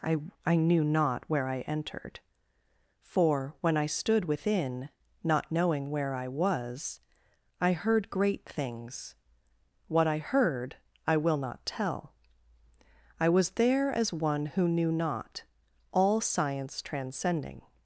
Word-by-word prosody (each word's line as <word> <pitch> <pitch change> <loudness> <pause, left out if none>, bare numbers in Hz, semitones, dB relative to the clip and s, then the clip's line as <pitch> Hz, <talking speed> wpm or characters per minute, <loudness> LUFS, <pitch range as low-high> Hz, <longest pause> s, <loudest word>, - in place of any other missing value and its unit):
i 160 0 +1 0.3
I 170 - +4
knew 165 0 +4
not 150 -4 +2
where 145 -4 +1
I 130 -1 -3
entered, 150 +3 -6 0.8
For, 150 -5 +1
when 165 -3 +3
I 150 - +2
stood 215 +7 +1
within, 150 -5 -1 0.3
Not 160 -2 +1
knowing 160 -4 +1
where 140 -2 -2
I 130 0 -5
was, 135 -3 -2 0.6
I 180 +1 +4
heard 215 +4 +1
great 200 +1 0
things. 120 -4 -7 0.7
What 165 0 +4
I 155 -1 +1
heard 155 - 0 0.3
I 160 - +4
will 155 0 +2
not 130 -4 -7
tell: - - -4 1.1
I 165 0 +4
was 185 +1 +4
there 260 +6 +3
as 230 -4 +1
one 150 -3 -1
who 175 +4 +1
knew 170 -1 +2
not, 160 -2 -3 0.5
All 200 +4 +4
science 140 -9 -1
transcending. 140 +3 -4
155 Hz, 130 wpm, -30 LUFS, 140-175 Hz, 1.1 s, I